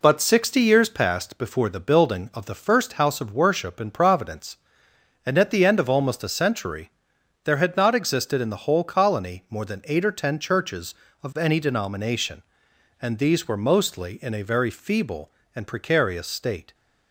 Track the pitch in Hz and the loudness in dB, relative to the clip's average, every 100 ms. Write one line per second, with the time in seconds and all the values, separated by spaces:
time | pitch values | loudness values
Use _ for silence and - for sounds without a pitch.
0 | 151 151 - 226 226 262 226 220 220 - | 6 4 4 2 2 2 6 6 4 0
1 | 98 90 - - 113 - 110 92 87 156 | 0 0 -6 -10 -6 -2 -2 -4 2 4
2 | 151 95 101 - 107 107 - 240 240 - | 4 0 -6 -12 -12 -8 2 2 0 0
3 | 147 - 113 110 180 185 90 - 107 - | 0 0 -8 0 0 0 -6 -8 -10 2
4 | 180 180 87 78 - - _ _ _ _ | 4 4 -2 -12 -16 -20 _ _ _ _
5 | _ _ - 143 208 208 180 214 127 135 | _ _ 0 2 2 4 4 4 2 2
6 | 139 - 98 - 185 226 - 78 - _ | 0 -4 -6 -2 -2 -2 -6 -10 -14 _
7 | _ _ _ _ - 143 175 185 202 233 | _ _ _ _ -2 0 2 2 2 2
8 | 180 131 - 139 113 101 - 160 170 - | -2 -4 -2 -2 -2 -4 0 0 0 2
9 | 202 147 90 90 _ 107 104 98 127 156 | 2 0 -4 -12 _ -8 -8 -10 -2 -2
10 | 208 185 143 151 - 185 180 90 85 - | -2 -2 -4 -4 -2 -2 -2 -10 -12 -16
11 | _ _ 139 151 160 160 147 123 98 101 | _ _ -10 -2 2 2 2 -2 -4 -4
12 | 107 117 - 85 _ _ _ _ _ _ | -2 -2 -4 -8 _ _ _ _ _ _
13 | 120 113 143 165 - 104 117 190 - - | -6 0 0 0 0 -2 2 2 2 -6
14 | 90 - 131 107 101 117 120 - - 214 | -12 -10 -8 -6 -2 0 -2 -4 -4 -2
15 | 151 80 76 _ _ - 104 - - 160 | -2 -8 -12 _ _ -14 -10 -10 0 2
16 | 110 87 - - 127 90 - _ _ _ | 2 -2 -8 -6 -6 -6 -12 _ _ _
17 | _ | _